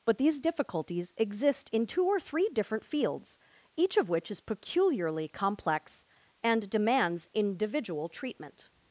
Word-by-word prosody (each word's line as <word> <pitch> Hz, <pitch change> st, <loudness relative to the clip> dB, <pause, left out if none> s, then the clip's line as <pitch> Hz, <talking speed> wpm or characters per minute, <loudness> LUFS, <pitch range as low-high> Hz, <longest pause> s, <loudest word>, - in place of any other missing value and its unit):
But 230 Hz, -2 st, +4 dB
these 295 Hz, +2 st, +3 dB
difficulties 180 Hz, -, -2 dB
exist 225 Hz, +6 st, +1 dB
in 225 Hz, +1 st, +2 dB
two 360 Hz, +10 st, +1 dB
or 395 Hz, +1 st, +3 dB
three 340 Hz, +5 st, 0 dB
different 220 Hz, +1 st, -1 dB
fields, 300 Hz, -2 st, -2 dB, 0.4 s
each 370 Hz, +5 st, +3 dB
of 415 Hz, -, +4 dB
which 165 Hz, +4 st, -1 dB
is 205 Hz, -, -5 dB
peculiarly 210 Hz, -, 0 dB
complex 160 Hz, -3 st, -2 dB, 0.4 s
and 225 Hz, -3 st, +3 dB
demands 210 Hz, -6 st, +2 dB
individual 205 Hz, -, -1 dB
treatment. 250 Hz, +9 st, -10 dB
220 Hz, 135 wpm, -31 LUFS, 175-290 Hz, 0.4 s, But